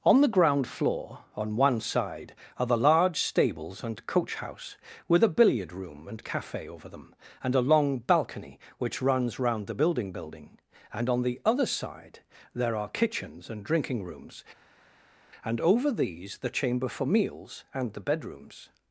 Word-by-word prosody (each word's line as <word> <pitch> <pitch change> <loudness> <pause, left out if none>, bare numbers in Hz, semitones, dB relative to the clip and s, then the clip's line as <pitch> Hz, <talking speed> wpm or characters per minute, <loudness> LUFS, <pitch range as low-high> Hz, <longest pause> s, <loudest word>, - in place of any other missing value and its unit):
On 270 - +7
the 285 -7 +4
ground 145 -7 +5
floor - - -3
on 105 0 -4
one 130 -1 +4
side 110 - -3 0.2
are 125 - 0
the 120 -1 +2
large 160 +6 +5
stables 80 +5 0
and 115 -2 -7
coach - - 0
house, - - -9 0.3
with 175 +6 +7
a 190 - 0
billiard 110 - +4
room 85 -5 -11
and 110 - -11
cafe - - -6
over - - -13
them, - - -17 0.3
and 130 +1 0
a 125 -1 +3
long 145 -3 +4
balcony 120 - 0 0.2
which - - -3
runs 130 -2 +1
round 115 -5 0
the - - -6
building 135 - 0
building; 75 -3 -12 0.3
and 120 +2 -2
on 125 0 +1
the 125 0 -2
other 245 +5 +3
side - - -6 0.3
there 120 -2 -1
are 105 -1 -4
kitchens 230 - -3
and 105 -2 -9
drinking 140 - -1
rooms, 90 - -13 1.0
and 115 +1 -3
over 235 - +4
these 100 - -4
the 125 - -5
chamber 125 -1 -1
for - - -4
meals - - -1
and 125 -5 -4
the - - -9
bedrooms. 145 - -6
125 Hz, 170 wpm, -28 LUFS, 105-155 Hz, 1.0 s, On